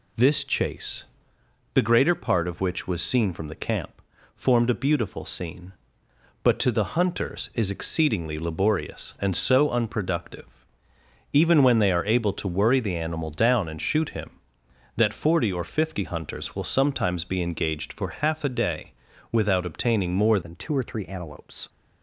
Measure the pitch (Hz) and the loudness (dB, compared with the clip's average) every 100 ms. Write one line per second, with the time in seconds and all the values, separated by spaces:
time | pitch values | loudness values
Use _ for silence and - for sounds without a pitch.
0 | _ - 127 - - - 80 - - - | _ 2 4 4 -4 -2 -2 -2 -8 -8
1 | - _ _ _ _ _ _ - 110 117 | -12 _ _ _ _ _ _ -2 4 4
2 | 143 175 - 92 85 85 92 87 - 87 | 4 0 0 0 0 -2 -2 -2 -4 -2
3 | - 127 104 85 78 73 - 107 76 - | 0 2 0 -2 -8 -6 -4 -4 -4 -14
4 | _ _ - _ - 123 117 110 139 151 | _ _ -20 _ 2 4 2 0 0 0
5 | 104 82 80 - 85 85 87 - _ _ | -2 -4 -8 -6 -6 -8 -14 -16 _ _
6 | _ _ _ _ 127 110 131 110 98 165 | _ _ _ _ 0 2 0 0 0 0
7 | 180 180 76 - - - 98 95 - - | 0 -2 -6 -6 -6 -2 -2 -2 -2 2
8 | 156 101 80 78 82 80 101 95 73 - | 2 0 -2 -2 -4 0 2 2 -4 -6
9 | - - 98 90 - 131 147 120 117 110 | -8 -2 0 0 2 4 4 0 0 -2
10 | 92 85 - - - _ _ _ _ _ | -2 -4 -4 -14 -14 _ _ _ _ _
11 | _ _ _ 143 160 160 131 117 101 87 | _ _ _ 2 4 6 6 6 4 2
12 | 82 117 107 - 95 87 107 135 107 85 | 2 0 0 -2 -2 2 2 2 0 -2
13 | 82 82 80 76 117 123 82 80 - 151 | -2 -2 -4 0 2 2 -2 -4 -2 -2
14 | 160 - - - _ _ _ _ _ - | -2 -6 -10 -16 _ _ _ _ _ -2
15 | 107 - 151 165 113 90 85 - 156 - | -2 0 0 2 2 -2 -2 -2 0 -2
16 | 92 82 78 73 - 98 92 - 143 139 | -4 -4 -4 -8 -6 -6 -2 2 2 2
17 | 95 87 - 92 87 80 80 78 - - | -2 -2 -2 -2 -2 0 -2 -2 -8 -6
18 | 92 - 151 151 139 120 98 78 - _ | -6 -2 -2 -2 -4 -2 -2 -2 -10 _
19 | _ - - 117 101 92 85 - 120 110 | _ -20 -2 0 2 2 0 -2 0 2
20 | 90 92 107 104 85 82 - 143 - 113 | 2 2 4 2 0 -12 -4 -4 -2 -6
21 | 90 92 82 71 - - - _ _ _ | -6 -6 -8 -10 -10 -10 -10 _ _ _